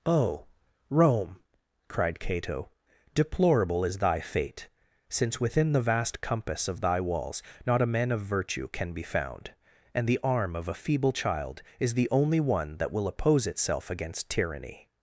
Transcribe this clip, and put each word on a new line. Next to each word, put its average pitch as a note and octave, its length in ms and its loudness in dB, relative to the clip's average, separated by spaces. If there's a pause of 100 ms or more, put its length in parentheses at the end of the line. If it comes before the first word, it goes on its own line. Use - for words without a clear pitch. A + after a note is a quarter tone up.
'Oh! B2+ 420 2 (420)
Rome,' A#2+ 520 4 (460)
cried E2+ 320 0
Cato, E2+ 520 -4 (420)
'deplorable A#2+ 720 4
is F#2+ 140 -2
thy F2 200 2
fate, - 480 -4 (420)
since - 300 -2
within D3+ 340 2
the C3+ 80 4
vast A#2 400 0
compass - 460 -4
of F#2+ 140 -4
thy F2+ 180 2
walls E2+ 440 -4 (240)
not B2 140 2
a B2 40 4
man A#2 260 0
of A2+ 100 0
virtue G2 480 -2
can F2 240 -6
be E2 100 -6
found, - 480 -6 (420)
and A#2+ 140 0
the B2 160 2
arm A2+ 320 0
of E2+ 120 -4
a F2 60 -4
feeble C3+ 380 0
child D2+ 520 -4 (160)
is A#2+ 160 -2
the B2 160 2
only D3+ 280 4
one F2 380 0
that D#2+ 140 -2
will G2+ 160 -2
oppose C#3 400 2
itself - 440 -4
against E2+ 380 -8
tyranny!' D2+ 600 -6 (140)